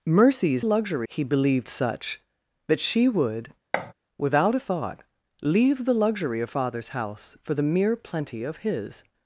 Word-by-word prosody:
Mercy's 180 - +5
luxury 205 - 0
he 150 +5 -4
believed 135 -3 +2
such - - -3 0.5
that 155 - +4
she 240 +2 +4
would, 115 - -1 0.6
without 145 - +3
a 265 - +1
thought, 180 -8 -5 0.4
leave 245 - +3
the 255 - +4
luxury 205 - 0
of 115 - -4
father's 120 -3 -4
house 110 -4 -7
for 155 - -3
the 145 - -1
mere 190 +9 +2
plenty 145 - -7
of 155 +6 -6
his. 215 -1 -5
155 Hz, 150 wpm, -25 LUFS, 130-215 Hz, 0.6 s, Mercy's